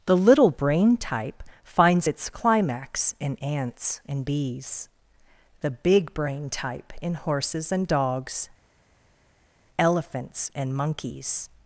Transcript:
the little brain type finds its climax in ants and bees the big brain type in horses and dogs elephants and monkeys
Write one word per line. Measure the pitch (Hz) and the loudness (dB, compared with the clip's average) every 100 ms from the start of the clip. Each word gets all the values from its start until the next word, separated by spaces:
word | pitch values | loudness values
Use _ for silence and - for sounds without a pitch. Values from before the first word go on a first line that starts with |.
| - | 4
the | 185 | 4
little | 196 277 226 | 8 8 6
brain | - 143 156 220 240 | 4 0 4 4 4
type | - 117 113 - - - | 0 -6 -6 -12 -20 -20
finds | - - 175 175 | -4 4 4 6
its | 160 143 - | 0 -4 -12
climax | - 233 220 175 123 135 - - - | -2 2 2 0 -4 -8 -8 -8 -6
in | 143 135 | -6 -6
ants | 143 147 123 - - - - | -4 -4 -4 -6 -10 -10 -8
and | 139 | -6
bees | 131 147 135 127 135 - - _ _ _ _ _ _ _ | -2 -2 -2 -6 -10 -14 -14 _ _ _ _ _ _ _
the | 147 | -6
big | 123 175 196 165 | -2 4 4 2
brain | - 147 139 143 | -4 -4 -4 -6
type | - 131 123 - - | -6 -6 -8 -12 -10
in | 170 | -6
horses | 165 - 143 - 165 156 | -4 -2 -2 -2 -6 -4
and | 185 185 | -2 0
dogs | 147 131 131 131 - - - _ _ _ _ _ _ _ _ _ _ _ - | 0 0 -2 -6 -10 -12 -16 _ _ _ _ _ _ _ _ _ _ _ 0
elephants | 165 175 - 131 131 - - 147 | 2 2 -2 -10 -10 -12 -10 -6
and | 131 | -4
monkeys | 135 147 156 127 135 135 - - - | -2 -4 -4 -8 -10 -10 -10 -12 -20